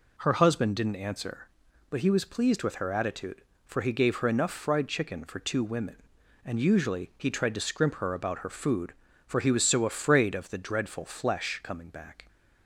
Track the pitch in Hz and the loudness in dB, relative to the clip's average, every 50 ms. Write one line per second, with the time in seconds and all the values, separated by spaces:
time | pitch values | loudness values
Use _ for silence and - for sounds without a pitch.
0 | _ _ _ - - 151 131 - 170 170 156 - 127 107 101 107 113 107 101 92 | _ _ _ -2 0 0 4 6 6 6 6 4 0 0 2 0 -2 -2 -2 -4
1 | 98 104 101 - - 95 - - - _ _ _ _ _ _ _ _ _ - 127 | -6 -6 -6 -6 -8 -10 -10 -12 -18 _ _ _ _ _ _ _ _ _ -4 2
2 | 135 190 196 190 - - - - 240 254 226 - - 110 - - 98 92 95 107 | 2 4 4 4 2 0 -4 0 2 2 2 2 0 -4 -2 -2 -4 -2 0 0
3 | 113 110 - - - 92 95 - _ _ _ _ _ _ - 127 98 127 113 123 | 0 -2 -2 -4 -8 -10 -10 -12 _ _ _ _ _ _ -4 -2 0 0 2 4
4 | 127 120 110 - - 120 113 117 156 175 - - - - 147 151 143 - - - | 4 4 4 2 0 2 4 2 2 0 -2 -6 -2 0 2 2 0 -2 -4 -6
5 | 160 - 95 82 78 - - - - - - 135 113 107 113 120 107 - - - | -6 -6 -6 -10 -10 -10 -12 -8 -6 -2 -2 -2 -2 0 -2 -4 -4 -6 -8 -14
6 | - - _ _ _ _ _ _ _ 135 120 117 127 175 220 202 139 120 92 90 | -20 -20 _ _ _ _ _ _ _ -4 -2 2 4 4 4 4 4 0 -2 -4
7 | 90 - _ _ - 135 - - 127 117 107 104 - - - - 156 147 - - | -6 -10 _ _ -4 -4 -2 0 0 0 0 -2 -4 -6 0 2 0 0 2 -2
8 | - 92 92 90 - 92 90 - - - - - - 151 123 90 87 - - _ | -4 -2 -2 -2 -2 -4 -4 -4 -8 -10 -10 -4 0 0 0 0 -2 -6 -12 _
9 | _ _ _ _ _ _ - 123 - 135 123 117 - - - 123 113 107 - - | _ _ _ _ _ _ -4 0 2 2 2 4 4 4 4 4 2 0 -2 -2
10 | - - 147 139 117 101 95 95 87 - - 92 95 - 107 110 107 - - - | 4 6 6 6 6 4 -2 -6 -6 -8 -10 -8 -6 -2 -2 -2 -2 -4 -8 -12
11 | 82 - - - - 123 101 87 - - - - - - 98 85 85 85 - 78 | -10 -10 -10 -2 -2 -2 0 0 -4 -6 -8 -8 -8 -10 -10 -10 -10 -14 -14 -14
12 | 80 80 - - - _ _ _ _ _ _ _ _ | -16 -16 -18 -20 -20 _ _ _ _ _ _ _ _